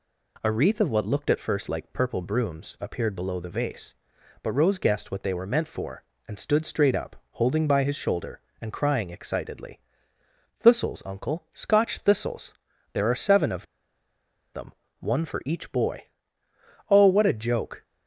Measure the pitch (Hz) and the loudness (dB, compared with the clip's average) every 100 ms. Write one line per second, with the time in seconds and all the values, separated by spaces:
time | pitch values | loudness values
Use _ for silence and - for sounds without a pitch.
0 | _ _ _ - 110 110 165 220 175 110 | _ _ _ -4 -2 2 2 2 2 2
1 | 101 139 - 107 - 101 - 82 - - | 0 -2 0 0 0 -2 -2 -6 -6 -4
2 | 127 98 90 113 104 80 - - - - | -2 -2 -2 -2 -2 -6 -12 -10 -8 -2
3 | 113 98 92 90 85 104 117 - - _ | -2 -2 -4 -4 -4 -4 -4 -6 -16 _
4 | _ _ - _ 113 120 170 196 113 104 | _ _ -20 _ -2 2 2 2 0 0
5 | - 98 98 90 95 120 - - 78 - | -4 -4 -2 -2 -2 -2 -2 -6 -6 -8
6 | _ _ - 104 - 151 156 - 143 98 | _ _ -12 -10 0 0 0 2 2 2
7 | - - _ - 120 156 156 139 139 143 | -4 -14 _ -2 0 2 2 2 2 -2
8 | - 87 73 - _ _ 110 - 143 135 | -2 -2 -4 -12 _ _ -10 -2 0 0
9 | 90 87 - 95 80 69 - - _ _ | -2 -8 -4 -2 -4 -8 -12 -14 _ _
10 | _ _ _ _ _ _ 226 240 - - | _ _ _ _ _ _ 4 6 -2 -4
11 | - 98 - 165 _ - - 214 226 - | -10 -6 -4 -4 _ -14 0 2 2 0
12 | - 202 - - - _ _ _ _ 107 | 2 2 0 -6 -12 _ _ _ _ -2
13 | 107 127 - 196 143 90 - _ _ _ | 0 0 4 4 4 -4 -10 _ _ _
14 | _ _ _ _ _ - - _ _ _ | _ _ _ _ _ -12 -12 _ _ _
15 | 101 131 165 - - 165 - 123 107 - | -2 -2 -2 -4 -4 -6 -4 -2 -2 -4
16 | - _ _ _ _ _ _ - _ 202 | -14 _ _ _ _ _ _ -20 _ 6
17 | 202 190 208 113 110 120 76 - _ _ | 8 6 2 0 0 0 -2 -10 _ _